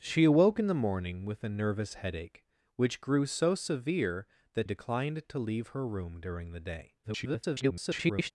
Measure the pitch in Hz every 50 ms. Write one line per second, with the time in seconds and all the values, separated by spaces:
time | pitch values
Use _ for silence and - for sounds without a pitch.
0 | - - - 160 160 156 147 160 180 214 214 - 214 202 185 147 113 101 95 95
1 | 87 87 90 90 95 104 104 - - 107 104 104 107 107 101 104 107 - - -
2 | - 95 90 82 82 - _ - _ _ _ _ _ _ _ - 123 123 - -
3 | - 131 139 143 143 139 - - 160 170 196 180 - - 160 127 120 147 180 180
4 | 120 90 85 92 113 _ _ _ _ _ _ 113 110 101 101 - - - 117 123
5 | 135 147 156 156 - _ - 139 117 107 110 117 113 - - 135 135 117 104 98
6 | 90 85 85 85 82 92 87 85 85 85 82 85 82 87 82 80 73 - _ _
7 | _ 107 110 - - 123 151 117 - 180 147 120 131 135 127 87 - - 123 -
8 | - 165 104 95 - -